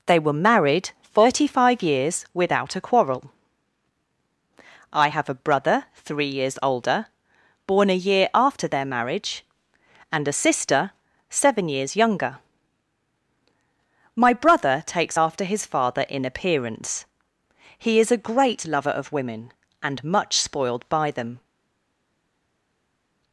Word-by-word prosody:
They 175 -2 +5
were 155 +4 +1
married 190 -6 +4
thirty 245 +7 +4
five 245 -3 +3
years 155 +2 0
without 175 +1 -1
a 185 - -5
quarrel. 140 - +1 1.6
I 145 -1 +4
have 150 -1 -4
a 140 +1 0
brother 240 - +1
three 145 -2 -4
years 135 -1 -4
older, 130 -3 -1 0.6
born 195 0 +3
a 185 -1 0
year 195 -1 +3
after 245 -9 +2
their 135 -1 -2
marriage, 120 -3 -5 0.7
and 150 -2 -1
a - - -1
sister 320 - +2 0.4
seven 220 - +2
years 135 +4 -4
younger. 225 -3 +1 1.8
"My 245 +1 +5
brother 270 - +4
takes 165 -1 -2
after 160 +4 +1
his 210 +2 -3
father 125 -1 -1
in 135 -2 -5
appearance. 130 - -4 0.7
He 225 -1 +2
is 225 - +3
a 240 -4 0
great 235 -5 +1
lover 145 -2 -2
of 140 +1 -8
women 120 -4 -7 0.3
and 140 -4 -5
much 180 +6 +1
spoiled 125 -5 -3
by 155 -2 0
them. 120 -1 -9
160 Hz, 125 wpm, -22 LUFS, 135-215 Hz, 1.8 s, They